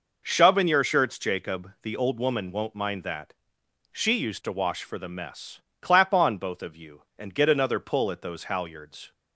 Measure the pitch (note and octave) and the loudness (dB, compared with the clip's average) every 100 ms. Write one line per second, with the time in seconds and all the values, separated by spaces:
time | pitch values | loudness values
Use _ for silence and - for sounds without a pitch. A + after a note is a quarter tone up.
0 | _ _ - - F3 G3 F3+ D3 C3 D3 | _ _ -6 8 8 8 4 2 4 2
1 | B2+ - A2 F#2+ G2 F#2+ F#2+ _ A2+ G#2+ | 2 -2 -2 -2 -2 -6 -8 _ -8 -2
2 | B2+ A#2 B2+ A#2+ F#2 F#2+ A2 G#2 G2+ G2+ | -2 0 -2 -2 -2 -4 -4 -4 -4 -4
3 | F2 D#2 D#2 _ _ _ _ _ _ - | -6 -8 -12 _ _ _ _ _ _ -4
4 | - A#3+ A#2+ G2 - F#2+ F2+ F2 - G2+ | -2 0 -2 -6 -8 -2 -2 -4 -8 -10
5 | F2 F2+ D#2 - - - _ _ - F3+ | -8 -10 -10 -14 -18 -18 _ _ 2 4
6 | F#3+ F#3 D3+ G2 F#2+ F2+ F2+ D#2+ D#2 D2 | 4 4 2 0 -6 -6 -12 -12 -20 -20
7 | _ - G2+ A2+ D3+ C#3+ C3 A2 - C#3 | _ -14 -10 0 2 4 2 -2 -2 -2
8 | G#2+ F2 F2+ E2+ - F#2+ E2+ D#2+ D2+ - | -2 -4 -8 -10 -6 -6 -6 -12 -18 -18
9 | - _ _ | -20 _ _